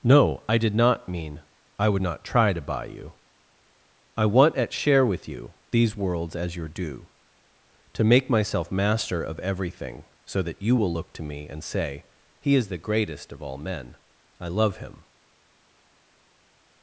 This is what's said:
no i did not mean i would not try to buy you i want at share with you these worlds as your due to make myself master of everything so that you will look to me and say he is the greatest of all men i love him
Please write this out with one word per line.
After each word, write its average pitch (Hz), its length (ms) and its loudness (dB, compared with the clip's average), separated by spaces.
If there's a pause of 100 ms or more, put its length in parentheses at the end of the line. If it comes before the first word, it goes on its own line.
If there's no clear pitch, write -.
no 117 460 6
i 117 80 2
did 110 160 2
not 117 340 2
mean 80 360 -6 (340)
i 104 100 2
would 98 140 2
not 87 240 -2
try 110 300 2
to 82 80 -4
buy 65 240 -6
you 52 280 -14 (1000)
i 110 100 2
want 127 300 6
at 127 160 0
share 135 340 4
with 95 220 -2
you 60 260 -10 (180)
these 117 240 4
worlds 87 400 -2
as 87 200 -4
your 80 140 -6
due 78 400 -8 (840)
to 113 100 0
make 123 260 4
myself 104 420 0
master 98 500 0
of 80 180 -6
everything 87 680 -6 (180)
so - 180 -2
that 82 200 -6
you 117 140 2
will 101 200 2
look 82 220 -6
to - 80 -12
me 73 260 -8
and 76 160 -10
say 73 420 -6 (340)
he 139 160 2
is 113 120 2
the 92 100 -6
greatest 98 540 -4
of 71 100 -12
all 67 160 -8
men 73 380 -8 (440)
i 87 100 -8
love 101 280 0
him - 280 -14 (1800)